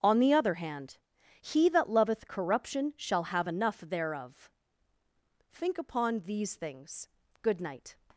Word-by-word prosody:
On 215 +3 +7
the 265 +3 +7
other 295 - +4
hand, 150 -5 -9 0.4
he 315 +3 +4
that 335 - +4
loveth 220 0 +3
corruption 240 - -1
shall 185 -12 -1
have 175 0 -1
enough 210 +5 -1
thereof. 155 -6 -6 1.0
Think 355 +1 -3
upon 235 -8 -1
these 210 +1 -4
things. 145 -2 -10 0.3
Good 215 -5 +1
night.' 145 -8 -10
205 Hz, 130 wpm, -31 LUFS, 170-235 Hz, 1.0 s, On